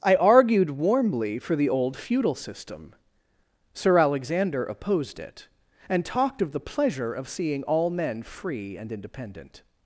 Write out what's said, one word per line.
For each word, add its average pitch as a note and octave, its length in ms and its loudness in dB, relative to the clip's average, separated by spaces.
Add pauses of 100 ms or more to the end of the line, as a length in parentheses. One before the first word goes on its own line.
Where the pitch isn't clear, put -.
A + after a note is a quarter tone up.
I F#3+ 120 6
argued G#3 560 6
warmly C#3+ 680 0
for E3 180 -2
the C#3+ 140 2
old C3 260 0
feudal A3+ 400 -2
system. - 600 -14 (760)
Sir F3+ 260 4
Alexander D3 640 0
opposed - 560 -4
it, - 280 -16 (400)
and F3+ 160 0
talked B3+ 380 -2
of D#3+ 100 0
the C#3 80 -6
pleasure C3 540 -2
of B2+ 160 -10
seeing D3 340 -4
all E3 260 0
men D3 340 -4
free G2+ 540 -8
and G#2+ 140 -10
independent. G2+ 680 -12 (240)